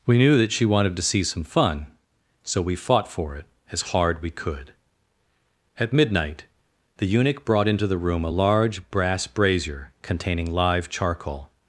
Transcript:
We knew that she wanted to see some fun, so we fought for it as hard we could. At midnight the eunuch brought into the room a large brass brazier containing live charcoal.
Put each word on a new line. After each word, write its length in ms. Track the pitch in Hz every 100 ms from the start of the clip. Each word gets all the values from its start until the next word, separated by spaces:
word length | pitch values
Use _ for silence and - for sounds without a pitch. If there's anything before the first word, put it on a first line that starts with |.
We 120 | - 120
knew 200 | 135 143
that 140 | 110
she 140 | -
wanted 300 | 110 104 101
to 60 | 90
see 220 | 87 104
some 200 | 87 85
fun, 440 | 80 170 117 73 73 _ _ _ _ _
so 180 | - 98
we 140 | 90
fought 320 | 87 - 120 -
for 280 | - 78
it 100 | 71 - _ _
as 100 | 85
hard 400 | - 95 85 80
we 100 | 82
could. 420 | - 90 69 67 _ _ _ _ _ _ _ _ _ _ -
At 140 | 117
midnight 520 | 139 220 92 76 78 - _ _ _ _ -
the 100 | 95
eunuch 360 | 110 135 143
brought 220 | - 107 104
into 200 | 104 101
the 100 | 92
room 260 | 87 85
a 60 | 82
large 640 | 85 98 107 113 95 -
brass 340 | 98 92 95
brazier 680 | - - 98 92 78 71 69 _
containing 500 | - 85 98 85 82
live 380 | 85 90 90 85
charcoal. 600 | - 92 85 80 71 69 _